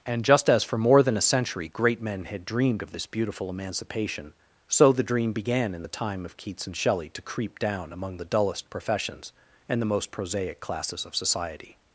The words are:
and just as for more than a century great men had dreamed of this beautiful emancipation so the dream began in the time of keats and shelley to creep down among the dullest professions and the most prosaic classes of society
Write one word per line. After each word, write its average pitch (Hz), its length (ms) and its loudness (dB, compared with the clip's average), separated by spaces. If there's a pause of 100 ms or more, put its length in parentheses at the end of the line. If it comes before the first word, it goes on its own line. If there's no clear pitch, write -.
and 117 200 -2
just 139 240 8
as 120 140 6
for - 140 -2
more 123 260 8
than 117 140 2
a 95 40 2
century 104 460 0
great 117 340 0
men 98 240 -6
had 92 200 -10
dreamed 117 360 0
of 80 100 -10
this 82 140 -8
beautiful 104 440 -4
emancipation 92 840 -6 (340)
so 139 240 8
the 127 120 2
dream 113 300 0
began 110 420 -2
in 85 80 -10
the 82 60 -10
time 98 360 -6
of 82 140 -12
keats - 280 -10
and 90 100 -10
shelley 90 340 0
to - 120 -12
creep - 380 -8
down 95 320 -4
among 92 260 -8
the 87 80 -10
dullest 101 460 0
professions - 640 -6 (360)
and 120 120 0
the 113 60 0
most 104 260 -2
prosaic 95 480 -6
classes 85 460 -8
of 90 100 -12
society - 640 -6 (160)